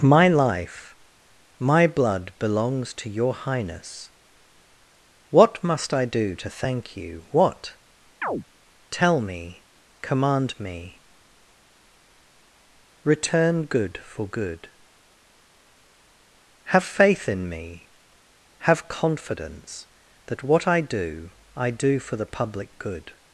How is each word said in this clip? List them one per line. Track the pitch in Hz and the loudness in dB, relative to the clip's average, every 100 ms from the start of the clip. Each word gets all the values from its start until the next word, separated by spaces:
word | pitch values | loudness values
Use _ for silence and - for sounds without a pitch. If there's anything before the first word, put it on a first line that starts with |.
My | 139 151 180 | 8 8 8
life, | 156 131 90 87 - - - - _ _ _ _ _ | 6 2 0 -6 -12 -20 -20 -20 _ _ _ _ _
my | 127 160 | 2 6
blood | 170 151 120 95 92 - | 4 4 0 0 -6 -4
belongs | 110 104 120 135 120 | -2 0 0 -4 -6
to | - 113 | -10 -8
your | 104 123 | -2 -2
highness. | 120 139 131 95 82 - - - _ _ _ _ _ _ _ _ _ _ _ _ | -2 -4 -4 -4 -10 -14 -18 -18 _ _ _ _ _ _ _ _ _ _ _ _
What | 151 220 - | 6 6 4
must | 175 156 - | -4 -2 -2
I | 139 | -2
do | 123 117 104 87 | 0 -2 -2 -4
to | 107 | -10
thank | - 135 127 - - | -6 -4 -4 -8 -12
you, | 85 82 85 | -12 -14 -2
what? | 147 180 - - - _ _ _ _ - 415 - _ _ _ _ | 2 2 0 -18 -20 _ _ _ _ -6 -6 -10 _ _ _ _
Tell | - 175 160 | 0 2 2
me, | 101 87 85 90 _ _ _ _ | -2 -8 -12 -16 _ _ _ _
command | - 131 139 139 131 - | -4 0 2 2 -2 -6
me!" | 98 87 90 - _ _ _ _ _ _ _ _ _ _ _ _ _ _ _ _ _ _ _ _ | -10 -10 -14 -20 _ _ _ _ _ _ _ _ _ _ _ _ _ _ _ _ _ _ _ _
"Return | 147 151 - 165 165 170 151 | 0 2 2 2 2 2 0
good | 127 98 - | 0 0 -6
for | - - 101 | -14 -8 -6
good. | 117 95 82 - _ _ _ _ _ _ _ _ _ _ _ _ _ _ _ _ _ _ _ - | -4 -6 -6 -14 _ _ _ _ _ _ _ _ _ _ _ _ _ _ _ _ _ _ _ 2
Have | 185 | 2
faith | 180 - 202 196 - | 2 4 4 4 -2
in | 95 90 | -4 -6
me, | 82 82 85 - _ _ _ _ _ _ _ - | -8 -12 -16 -20 _ _ _ _ _ _ _ 2
have | 160 - | 2 0
confidence | - 160 151 - - 78 - - - - _ _ _ - | -2 -2 -2 -6 -10 -8 -14 -16 -18 -20 _ _ _ -10
that | 120 | -8
what | 131 160 180 | 2 2 4
I | 170 | 0
do | 147 110 82 80 85 - _ - | 0 -4 -4 -8 -14 -20 _ -4
I | 123 | -4
do | 117 139 135 | 0 0 0
for | - | -2
the | 113 104 | -6 -6
public | - 120 98 107 - | -4 -6 -6 -12 -10
good. | 107 85 - - _ | -8 -8 -12 -20 _